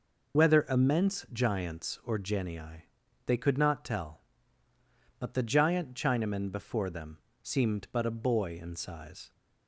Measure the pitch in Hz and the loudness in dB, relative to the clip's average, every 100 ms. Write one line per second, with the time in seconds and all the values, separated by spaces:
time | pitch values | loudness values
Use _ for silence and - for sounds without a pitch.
0 | _ _ _ 147 160 156 - 127 131 156 | _ _ _ 4 6 6 6 4 4 4
1 | 196 - - 113 120 98 90 82 - - | 2 -2 -10 -2 0 0 -2 -6 -8 -10
2 | - 110 95 101 90 82 80 80 - _ | -4 -4 -2 -2 -2 -6 -10 -14 -18 _
3 | _ _ - 123 143 131 151 143 - 104 | _ _ -2 2 2 2 2 0 -4 -4
4 | 76 76 _ _ _ _ _ _ _ _ | -6 -12 _ _ _ _ _ _ _ _
5 | _ _ 123 - 113 143 156 180 139 127 | _ _ -4 -2 2 2 4 0 -4 -4
6 | 147 120 110 101 98 98 - 113 95 82 | 0 0 0 -2 -2 -6 -4 -2 -2 -4
7 | 78 80 _ _ - 139 117 104 - 120 | -10 -14 _ _ -4 0 0 -2 -4 -2
8 | 117 113 123 117 92 85 85 87 - 80 | -2 -2 0 0 0 -6 -8 -8 -10 -10
9 | 78 92 - _ _ _ | -14 -16 -20 _ _ _